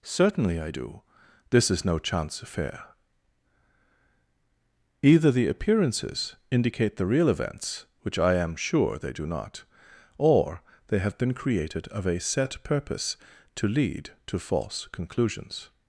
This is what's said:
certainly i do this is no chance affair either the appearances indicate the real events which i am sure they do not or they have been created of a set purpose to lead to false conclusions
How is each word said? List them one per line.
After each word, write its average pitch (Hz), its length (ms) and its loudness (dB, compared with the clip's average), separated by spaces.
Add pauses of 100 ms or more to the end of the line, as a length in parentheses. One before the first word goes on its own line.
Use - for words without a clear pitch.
certainly 147 560 2
i 78 120 -6
do 69 340 -10 (480)
this 120 180 6
is 92 140 0
no 82 160 2
chance 80 420 -4
affair - 440 -8 (2250)
either 156 280 8
the 123 160 2
appearances - 880 0 (140)
indicate 120 460 0
the 92 100 0
real 147 220 4
events - 560 -4 (180)
which - 160 -4
i 90 160 4
am 85 220 0
sure 92 420 0
they - 140 -6
do 78 140 -6
not 76 380 -8 (540)
or 101 440 2 (260)
they 107 100 0
have 95 200 -2
been 127 160 0
created 82 540 -2
of 101 180 -6
a 87 140 0
set - 440 -4
purpose - 540 -4 (380)
to - 120 -2
lead 117 440 -2 (160)
to 92 120 -4
false - 500 -4
conclusions - 840 -4 (180)